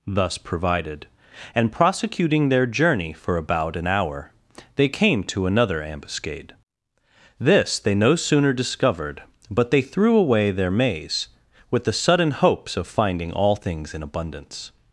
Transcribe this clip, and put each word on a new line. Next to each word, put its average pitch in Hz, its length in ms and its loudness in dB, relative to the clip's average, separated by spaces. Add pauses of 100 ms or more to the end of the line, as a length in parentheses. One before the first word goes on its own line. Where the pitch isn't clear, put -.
Thus 95 300 -2
provided, 85 680 -4 (460)
and 117 180 2
prosecuting 170 800 0
their 127 160 4
journey 117 480 -2
for 87 240 -4
about 80 380 -2
an 85 120 -4
hour, 82 440 -2 (440)
they 135 140 2
came 143 360 0
to 95 200 -2
another 92 380 0
ambuscade. 76 720 -12 (840)
This 139 400 2
they 101 160 2
no 110 200 4
sooner 143 380 2
discovered, 92 720 -2 (260)
but 120 220 0
they 143 100 4
threw 220 360 2
away 113 340 4
their 92 200 0
maize, 95 560 -2 (420)
with 123 160 0
the 110 80 0
sudden 170 380 2
hopes - 460 0
of 90 100 -6
finding 90 440 -2
all 101 240 2
things 80 400 -6
in 78 100 -8
abundance. 76 680 -10 (220)